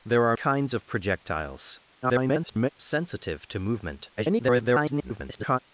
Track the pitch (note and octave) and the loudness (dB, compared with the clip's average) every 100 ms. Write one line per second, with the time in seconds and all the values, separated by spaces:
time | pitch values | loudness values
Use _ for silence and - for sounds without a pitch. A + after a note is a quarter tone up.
0 | G#2+ A#2+ A#2 A2+ D3 C#3 C#3 A#2+ - A2+ | 2 4 4 2 2 0 0 -2 -2 -2
1 | F#2+ F#2 - D#2 D2 C2+ - - _ _ | 0 -2 -2 -4 -4 -6 -6 -6 _ _
2 | B2+ B2 C3 D3 E3 A2 C3 - - D3+ | 0 2 2 0 0 0 0 0 -2 -2
3 | F3 G2+ - D#2 - G2+ F#2+ A2+ E2 C#2 | -2 -6 -6 -6 -6 -6 -4 -4 -6 -10
4 | - - A#2 A3 B2+ B2 A2+ B2 D3 C#3+ | -12 -4 0 2 4 2 4 2 2 -2
5 | - A2+ C2+ - - B2+ _ | -4 -10 -10 -8 0 0 _